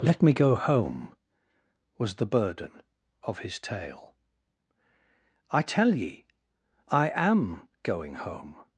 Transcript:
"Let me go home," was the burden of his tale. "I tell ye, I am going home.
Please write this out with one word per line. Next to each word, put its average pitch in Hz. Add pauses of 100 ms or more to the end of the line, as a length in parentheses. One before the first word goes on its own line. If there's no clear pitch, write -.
"Let 165
me 156
go 135
home," 113 (800)
was 107
the 123
burden 101 (500)
of -
his -
tale. - (1400)
"I 147
tell 220
ye, 104 (640)
I 147
am 156 (160)
going 80
home. 78 (220)